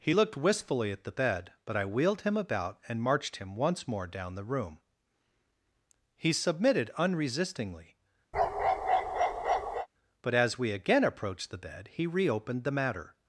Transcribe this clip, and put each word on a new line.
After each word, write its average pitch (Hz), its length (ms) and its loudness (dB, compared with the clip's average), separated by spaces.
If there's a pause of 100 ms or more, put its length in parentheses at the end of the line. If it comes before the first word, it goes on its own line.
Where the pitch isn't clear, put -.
He 156 120 2
looked 214 240 4
wistfully 135 560 0
at 98 100 -10
the 104 80 -6
bed, 98 400 -2 (140)
but 113 100 -6
I 101 100 2
wheeled 151 360 2
him 208 160 0
about 104 500 -2
and 113 160 -2
marched 139 320 2
him 98 220 -10
once 160 280 0
more 98 220 -2
down 90 280 -8
the 101 100 -8
room. 107 340 -6 (1400)
He 165 160 2
submitted 170 640 2
unresistingly, 147 1000 -2 (2250)
but 120 100 0
as 120 240 4
we 120 140 0
again 220 320 2
approached 104 480 -4
the 92 120 -10
bed 90 280 -14
he 170 160 -2
reopened 131 560 0
the 139 80 0
matter. 127 420 -2 (140)